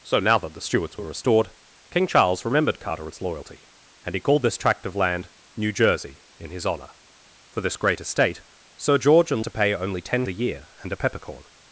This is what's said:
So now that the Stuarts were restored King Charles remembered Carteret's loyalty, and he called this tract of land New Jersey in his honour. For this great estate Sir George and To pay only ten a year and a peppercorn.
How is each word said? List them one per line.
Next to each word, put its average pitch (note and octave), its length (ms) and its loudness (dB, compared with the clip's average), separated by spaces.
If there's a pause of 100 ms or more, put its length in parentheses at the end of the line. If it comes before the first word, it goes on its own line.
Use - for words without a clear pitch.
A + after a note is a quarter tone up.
So B2+ 160 0
now G#2+ 200 4
that D#2+ 160 -6
the - 60 -14
Stuarts F2 360 -2
were E2 100 -8
restored A2 440 2 (400)
King F3+ 160 0
Charles F#2 380 2
remembered C3 340 0
Carteret's D#2+ 420 -8
loyalty, D#2+ 460 -8 (380)
and F2+ 100 -6
he F#2+ 60 -4
called C#3 220 2
this A#2 140 0
tract - 280 0
of F#2 100 -8
land F2+ 340 0 (280)
New G#2+ 160 -2
Jersey F#2 500 0 (160)
in E2 100 -14
his F2 160 -10
honour. C#2+ 260 -4 (580)
For - 120 -6
this F#2 160 -4
great F#2+ 240 0
estate F#2 400 -2 (360)
Sir C#3+ 200 2
George D#3+ 340 6
and A2+ 120 -2
To A2+ 80 -6
pay G#2 240 0
only F#2 260 -4
ten B2 260 -2
a F#2+ 60 -6
year F2 340 -4 (160)
and F#2 100 -6
a - 40 -6
peppercorn. C#2+ 460 -6 (300)